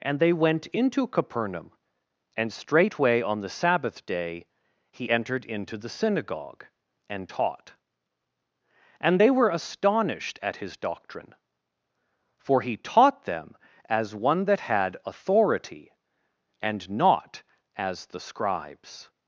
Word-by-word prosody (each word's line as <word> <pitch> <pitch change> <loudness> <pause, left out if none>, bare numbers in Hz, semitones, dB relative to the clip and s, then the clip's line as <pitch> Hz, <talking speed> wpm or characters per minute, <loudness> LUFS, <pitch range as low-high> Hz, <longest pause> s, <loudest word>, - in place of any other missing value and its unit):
And 140 +1 -2
they 170 +1 +5
went 160 -1 +2
into 260 +1 +1
Capernaum; 115 - -4 0.6
and 110 0 -2
straightway 145 - +3
on 105 -2 -2
the 95 - -7
sabbath 175 - 0
day 85 -1 -5 0.5
he 120 -2 -7
entered 115 +2 0
into 110 0 -8
the 115 +3 -11
synagogue, 220 - -4 0.4
and 95 -3 -8
taught. - - -4 1.3
And 175 +5 +4
they 215 +4 +8
were 255 -5 +5
astonished 200 +6 -1
at - - -4
his - - -10
doctrine: 465 -1 -9 1.0
for 130 -2 +2
he 120 -3 -4
taught 275 - +5
them 80 -2 -7 0.3
as 110 -1 -2
one 155 - +1
that 200 -1 +3
had 95 -2 0
authority, 205 +2 0 0.7
and 105 -4 -4
not 100 - +2 0.3
as 90 -4 -5
the - - -12
scribes. - - -7
130 Hz, 120 wpm, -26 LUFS, -, 1.3 s, they